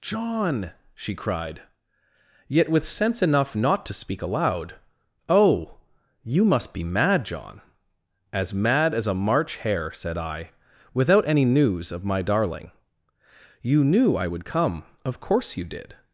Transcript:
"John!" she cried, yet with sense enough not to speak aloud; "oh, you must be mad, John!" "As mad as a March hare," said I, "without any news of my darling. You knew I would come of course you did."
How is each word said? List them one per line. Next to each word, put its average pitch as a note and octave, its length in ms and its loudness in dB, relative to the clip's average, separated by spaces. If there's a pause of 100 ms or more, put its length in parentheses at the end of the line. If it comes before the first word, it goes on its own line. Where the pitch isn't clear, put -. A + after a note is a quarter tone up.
"John!" G#3+ 680 -4 (240)
she - 200 -6
cried, E2 460 -6 (840)
yet D#3 220 2
with D#3+ 160 2
sense - 360 0
enough D3 340 2
not C#3 300 0
to - 80 -4
speak - 280 -6
aloud; F#2 540 -2 (540)
"oh, E3 480 4 (460)
you C#3+ 200 2
must D#3 300 2
be E2 100 -6
mad, A#2 420 0
John!" G#1+ 360 -10 (720)
"As F#2+ 200 -2
mad B2 400 2
as A2+ 140 -2
a G2+ 60 0
March A2 440 0
hare," E2+ 340 -2
said E2+ 260 -6
I, D#2+ 340 -8 (420)
"without D#3+ 340 4
any D3 180 4
news A#2+ 460 2
of F2 120 -6
my G2 180 0
darling. F#2+ 500 -2 (880)
You C#3 220 2
knew E3+ 320 4
I F2+ 120 -2
would F2 180 -6
come B2 400 -2 (200)
of C3 160 -6
course - 360 -2
you F2+ 80 -6
did." - 320 -14 (180)